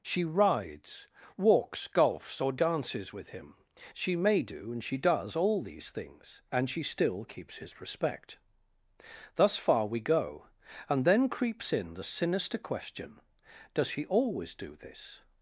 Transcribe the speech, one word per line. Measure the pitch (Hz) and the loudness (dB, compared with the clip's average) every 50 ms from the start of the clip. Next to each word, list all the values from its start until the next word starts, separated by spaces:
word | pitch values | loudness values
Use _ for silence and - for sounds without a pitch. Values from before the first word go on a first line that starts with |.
She | _ - - 180 175 | _ -2 -2 0 0
rides, | 160 156 190 208 196 151 113 95 80 76 76 - - - - - _ _ - - - - | 2 4 6 6 6 6 2 0 -6 -10 -14 -16 -16 -16 -16 -18 _ _ -20 -20 -18 -6
walks, | - 185 220 196 135 - - - - - | 2 6 6 6 6 4 0 -10 -12 -12
golfs | - _ 175 151 123 92 - - - - - | -2 _ 4 4 4 4 -2 -10 -14 -4 0
or | 135 135 | 0 0
dances | 131 131 165 165 170 156 127 - - 113 95 - - | 2 2 2 2 2 0 -2 -2 -4 -6 -6 -6 -10
with | 101 90 - | -12 -12 -10
him. | - 95 73 71 - _ _ _ _ - - - - | -12 -14 -14 -14 -20 _ _ _ _ -20 -20 -18 -10
She | - - 185 180 | -4 -2 0 0
may | 170 180 208 214 185 | 2 4 4 4 4
do, | 123 - 78 73 90 110 | 2 -2 -8 -10 -8 -6
and | 120 120 - | -6 -6 -4
she | - 131 | -4 -4
does, | 135 135 180 165 107 87 107 - | 2 4 2 2 2 -2 -4 0
all | 165 180 214 220 190 | 2 2 2 2 0
these | 120 92 76 78 - - | -2 -6 -10 -10 -12 -8
things, | - 113 85 69 69 - - - - - _ _ | -8 -8 -10 -10 -14 -20 -20 -20 -20 -20 _ _
and | - 123 131 131 | 0 0 0 0
she | - 165 151 | -2 -4 -4
still | - - - 180 123 90 95 113 | -6 0 0 0 0 0 -4 -8
keeps | - - - 85 - - | -10 -12 -14 -14 -14 -14
his | - 82 87 - - | -14 -14 -14 -14 -14
respect. | - - - - - 143 90 - - - - _ _ _ _ _ _ _ _ _ _ _ _ _ - - - - - - _ | -12 -12 -4 -2 -2 -2 -2 -6 -14 -20 -20 _ _ _ _ _ _ _ _ _ _ _ _ _ -20 -20 -18 -18 -20 -8 _
Thus | - 185 208 - | 4 4 4 4
far | - - - 143 117 107 | 0 2 4 4 4 2
we | 104 113 117 | 0 -2 -4
go, | 110 - 160 160 107 73 73 76 - _ _ _ _ - - - - - | 2 2 2 2 2 -2 -8 -12 -16 _ _ _ _ -20 -18 -18 -4 0
and | 143 135 131 | 0 4 6
then | 165 196 233 262 262 | 6 6 6 4 2
creeps | - - 254 233 220 - - - | 0 0 -2 -2 -2 -6 -4 -2
in | 165 117 90 82 82 | -2 -2 -2 -4 -8
the | 90 - | -10 -10
sinister | - - - 175 170 180 196 - - - | -8 -4 -2 0 0 0 0 -2 -4 -6
question: | - - - 123 104 - - _ - - - - - _ _ _ _ _ - - - - - _ | -6 -4 -4 -6 -6 -6 -10 _ -12 -12 -12 -14 -20 _ _ _ _ _ -20 -20 -20 -20 -4 _
Does | - 135 - | 0 0 0
she | - 143 151 | -2 -6 -2
always | - 180 220 269 247 170 110 85 - - | 2 2 2 2 2 -2 -4 -6 -6 -10
do | - - 76 - | -12 -12 -12 -12
this? | - - 69 - - - - - - _ _ _ _ | -14 -16 -18 -16 -16 -18 -18 -18 -20 _ _ _ _